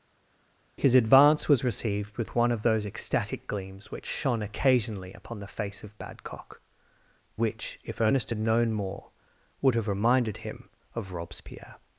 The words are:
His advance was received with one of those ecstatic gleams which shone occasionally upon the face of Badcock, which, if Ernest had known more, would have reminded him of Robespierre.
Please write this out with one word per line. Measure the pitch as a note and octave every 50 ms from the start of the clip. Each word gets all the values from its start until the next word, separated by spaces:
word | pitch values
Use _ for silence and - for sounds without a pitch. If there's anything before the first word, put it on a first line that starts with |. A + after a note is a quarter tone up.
| _ _ _ _ _ _ _ _ _ _ _ _ _ _ _ -
His | - C3 A#2
advance | B2+ A2+ A2 C3 C3+ C#3+ D3 D#3 - - -
was | D3 B2+ -
received | B2+ A2+ - - A2 G2+ G#2 G#2 - _
with | - A2+ - -
one | A#2+ A#2+ A#2+ A#2+
of | A2 A2
those | A#2+ A2 A2 G#2
ecstatic | G2+ - - - - - B2 G2+ - - A#2+ _
gleams | - G#2+ G2+ F#2+ F#2+ F#2+ G2 - -
which | - A#2+ -
shone | - - - - C#3 A#2+ A2+
occasionally | G#2 G#2 - - - C#3 C3 B2 G#2 A#2 G#2+ G2 F#2 F#2
upon | - - _ - A2+ G#2
the | G2+
face | - - - G#2+ G2+ - - -
of | G2+ - _
Badcock, | G#2 F#2+ G2 G#2+ _ - - - - _ - - _ _ _ _ _ _ _ _ _ _ _ _ _ _ _
which, | - A#2 A2 - - - - - - _
if | - A2 -
Ernest | A2+ A2 C3+ C3 - -
had | A2+ G#2
known | A2 A2+ A2+ A#2 A#2+ A2+
more, | A2 G#2 G2+ F#2+ F#2+ G2 - - _ _ _ _ _ _ _ _ _ _
would | - C3+ A#2
have | A#2 G#2 G#2+
reminded | G2 G2 G#2 A#2 B2 C3 A#2+ A2 G2+
him | - - A2 - - - _ _ _ _ _ _
of | A#2+ G2+ F#2
Robespierre. | F#2 E2+ E2+ - - - _ - - - - - A2+ - _ _ _